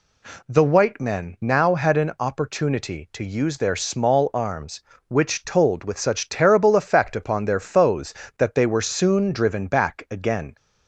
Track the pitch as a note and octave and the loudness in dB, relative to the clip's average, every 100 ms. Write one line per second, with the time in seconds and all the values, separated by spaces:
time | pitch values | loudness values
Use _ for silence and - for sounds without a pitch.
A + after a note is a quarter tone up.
0 | _ _ - - - B2+ D3 F3 G#3+ - | _ _ -20 -20 0 2 4 4 2 -2
1 | B2 G2 E2+ F2 A#2 C3+ E3+ F3 D#3 D3+ | -4 -4 -6 -6 0 2 2 2 2 0
2 | D3+ - B2+ C3+ C#3+ - D3 B2+ - E2+ | -2 -4 -6 -4 -8 -4 -2 -2 -4 -10
3 | - - G2+ G#2 D#3 C#3+ G#2 F2+ - B2+ | -12 -12 -8 -4 -4 -2 -2 -2 -6 -2
4 | A#2 C3+ C#3+ A#2+ A2 E2 D2+ - _ _ | 2 2 0 -2 -4 -6 -12 -16 _ _
5 | _ B2+ D3+ - - F3+ D3 F2+ G2+ G2+ | _ 0 0 -4 -2 2 2 0 -6 -4
6 | C3 G#2 - - E3+ G#3+ G#3+ G#3 - E3+ | -4 -4 -6 2 4 6 4 2 2 2
7 | - A2 - G#2 G#2 G2 - F#3 D#3 F2 | 2 -6 -4 -2 0 -2 0 4 4 2
8 | C#2 - - - B2 - A#2+ A2 - - | -6 -16 -20 -4 0 2 2 0 -2 0
9 | F#3 G3 G3+ - A2+ G#2 F#2+ C3+ F2+ - | 2 2 0 0 0 0 0 0 0 -4
10 | - G2 G#2+ A2 D2 _ _ _ | -12 -6 -2 -4 -6 _ _ _